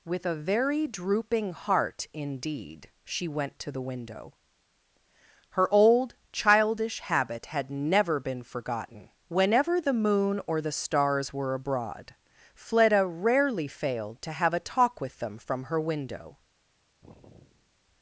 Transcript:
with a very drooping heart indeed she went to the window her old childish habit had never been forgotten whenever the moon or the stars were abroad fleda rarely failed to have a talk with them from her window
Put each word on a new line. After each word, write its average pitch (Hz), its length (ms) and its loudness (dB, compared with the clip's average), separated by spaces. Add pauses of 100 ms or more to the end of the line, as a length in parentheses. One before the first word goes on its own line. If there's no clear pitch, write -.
with 175 220 -4
a 170 100 -2
very 247 520 0
drooping 208 640 -2
heart - 580 -2
indeed 139 800 -8 (140)
she - 240 -6
went 143 320 -6
to - 120 -8
the 135 120 -6
window 120 500 -10 (1160)
her 185 200 2
old 233 440 6 (180)
childish 214 680 2
habit 131 460 -2
had 135 220 -4
never 156 500 0
been 131 220 -6
forgotten 117 680 -8 (160)
whenever 220 520 2
the 285 140 0
moon 202 540 2
or 160 120 0
the 151 120 -4
stars 143 600 0
were 135 200 -2
abroad 131 640 -6 (400)
fleda 214 500 4
rarely 208 600 0
failed 117 560 -4
to 160 80 -6
have 160 240 2
a 175 40 0
talk - 400 2
with - 200 -8
them 107 180 -6
from 131 280 -4
her 160 140 0
window 143 600 -4 (1600)